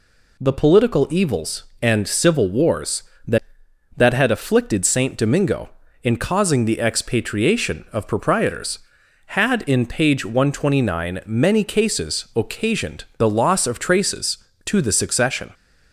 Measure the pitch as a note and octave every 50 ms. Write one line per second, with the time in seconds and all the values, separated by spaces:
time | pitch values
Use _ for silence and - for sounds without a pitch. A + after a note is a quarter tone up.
0 | _ _ _ _ _ _ _ _ C3 C3+ C3 - - D3+ E3+ G#3+ B3 A#3 - D3+
1 | C3+ - D#3 F#3 G3 C#3+ G#2+ D#2+ D#2 - - - - - - - - A#2 A2 G#2+
2 | G2+ - - - - E3+ E3 C#3+ G#2 F2+ F#2 A#2+ E3+ D#3 F#2+ D2+ D2 - - -
3 | - - - - - - A2 A2+ - - - - - _ _ _ _ _ - C#3+
4 | B2 B2 B2 B2+ C#3+ A2+ G#2+ - - - G#3+ A#3 A#3 - - G2 F2 - - B2+
5 | C3 C3+ - - A#2+ G#2+ B2+ F#3+ G3+ C#3 F2+ A#1 A1+ - - - - - _ _
6 | - A#2+ A#2 A2+ - - F3 G3 G#3+ F3 D3 B2 A2+ A2 A2 - A2+ A2+ - -
7 | - - - A#2 - - - G#2 A2 D3+ A3 - - - E2+ D2+ - - - A2
8 | - - A#2+ G2 - C#3+ F3 A3+ G3 G#2+ - A#1 - - - - - _ _ _
9 | _ _ _ _ _ - - F#3+ G#3 B3 B3+ A3 - - C3+ B2 A#2+ A#2 - -
10 | D#3+ D3+ C#3+ B2+ - - A2+ B2+ C#3 C#3+ C#3 - - C#3+ C#3+ C#3 B2 G#2 E2 E2
11 | E2 F2 F2+ F2+ - G2+ A2 A#2 C#3+ F#3+ G#3+ A3 G3+ - - G#3+ A3 G#3+ - -
12 | E2 D#2 - - - _ _ A#2 G#2 - - - - A3 A3 - - D#2+ C2+ -
13 | - _ _ _ A2+ A2 G#2 A2 B2 D#3+ F#3 F#3 - - A#2+ - - - F3+ G3+
14 | F#3+ - - - - - - - _ _ _ _ _ - - G3+ D3 G#2+ F2+ -
15 | G#2 - - - A#2+ C3 - - - - - _ _ _ _ _ _ _